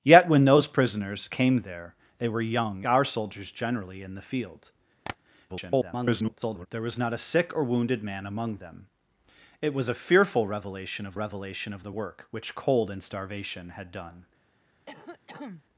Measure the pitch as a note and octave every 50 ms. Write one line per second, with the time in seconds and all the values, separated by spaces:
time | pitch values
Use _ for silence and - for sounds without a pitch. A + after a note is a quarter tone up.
0 | _ C#3 D#3+ F3 F3 E3+ D#3 C#3+ C#3 C3+ C#3 D3 D3 - - - C3 A#2 G#2 G#2+
1 | G2 G2 G2+ G2+ - - - - B2+ C3 C3 A#2+ F#2 G2 F2 E2+ F2 F2 _ _
2 | _ _ _ _ A#2+ A#2 G#2+ A#2 A2+ A2+ A2+ A#2+ A#2 A2 G2 F#2+ G2+ B2 B2 C3+
3 | C#3 - - A#2 G#2+ G2+ - G2+ F#2+ - - - A#2+ A2+ B2 A2+ F#2+ F2+ F#2+ F#2+
4 | G2 F#2+ F#2+ G2 - - - B2+ A2 F2+ D#2+ - - - _ _ _ _ _ _
5 | _ - - _ _ _ _ _ _ _ F#2+ F2+ - F2+ F2+ C3+ - F2 A#2 B2
6 | B2 A#2+ A2+ G2 A2 A2 - _ - A2+ G#2+ F2 F2 _ - A#2 A2 A#2 - A#2+
7 | B2 A#2 A#2 A2+ - - - E3 E3+ E3 - - D3 A#2+ A#2+ A#2+ A#2+ A#2 B2+ G#2+
8 | G#2 G2+ G2 G2 F#2+ G2+ G2+ A2 A#2 A2+ G#2+ F2 F#2 E2+ E2 F2+ F#2+ _ _ _
9 | _ _ _ _ _ _ _ _ - _ _ _ - D3+ C#3 C3+ B2+ B2 A#2 -
10 | - - F3 F#3+ G3+ F#3+ - A#2+ G#2+ G2 G#2 G#2 F#2 G2+ F#2+ F#2+ F#2+ F#2 - -
11 | G#2 G2 F2+ G2+ G#2+ G#2 G2+ G2 G2 F#2+ F#2+ - - G#2+ G2+ F#2+ F2 G#2 F#2+ G#2+
12 | G#2 F2 - - - _ - A2 - - - - - D3 C3+ A#2+ A2 G2 G2 G2
13 | - - - G2 G2 F#2 G2+ G2+ G2 - - F#2+ F2 F2 - - F#2+ F2+ F2+ G2+
14 | F2 F2 F2 F2 F2+ _ _ _ _ _ _ _ _ _ _ _ _ - - -
15 | - E4+ E4+ _ _ - - - C#4+ A#3+ F#3 D#3 _ _ _